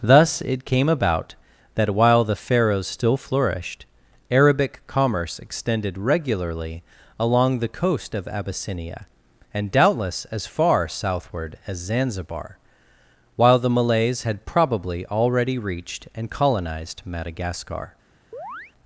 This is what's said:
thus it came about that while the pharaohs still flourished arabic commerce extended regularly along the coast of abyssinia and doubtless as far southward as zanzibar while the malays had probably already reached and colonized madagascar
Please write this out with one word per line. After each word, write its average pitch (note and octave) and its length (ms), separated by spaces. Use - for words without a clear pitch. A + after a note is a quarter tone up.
thus C#3+ 380
it C3 240
came C3 240
about G2 460
that G#2 180
while A#2 300
the G#2+ 120
pharaohs G#2+ 520
still B2 300
flourished G#2 680
arabic C#3 560
commerce A#2 520
extended G#2 580
regularly F2+ 880
along B2 400
the A2+ 80
coast - 480
of G2 120
abyssinia F#2 800
and G#2 180
doubtless C3 600
as A2 160
far C#3 400
southward F2 720
as G2 100
zanzibar F#2+ 800
while B2 240
the B2 100
malays A#2+ 540
had G#2+ 240
probably F#2 640
already B2 520
reached F#2 560
and A2+ 160
colonized E2+ 720
madagascar E2+ 880